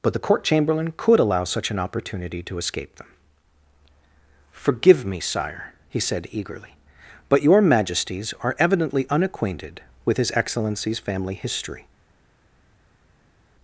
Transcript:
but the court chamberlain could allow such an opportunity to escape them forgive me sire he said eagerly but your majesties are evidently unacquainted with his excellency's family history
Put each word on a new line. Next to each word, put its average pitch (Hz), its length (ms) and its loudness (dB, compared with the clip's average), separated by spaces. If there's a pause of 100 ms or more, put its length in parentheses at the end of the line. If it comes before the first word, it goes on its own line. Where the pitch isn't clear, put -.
but 117 120 0
the 117 60 -2
court - 240 2
chamberlain 160 540 0
could 226 220 4
allow 98 240 2
such - 280 -4
an 101 80 -2
opportunity 90 640 -6
to 92 140 -8
escape - 380 -8
them - 120 -20 (1400)
forgive 135 540 4
me 95 140 -4
sire - 540 -6 (160)
he 120 100 -4
said 90 320 -4
eagerly 92 440 -10 (540)
but 143 140 4
your 180 180 8
majesties 107 800 0
are 127 180 -2
evidently 165 500 0
unacquainted 98 720 -2 (240)
with 117 120 2
his 120 140 0
excellency's 110 680 -2
family 95 360 -6
history - 500 -10 (1800)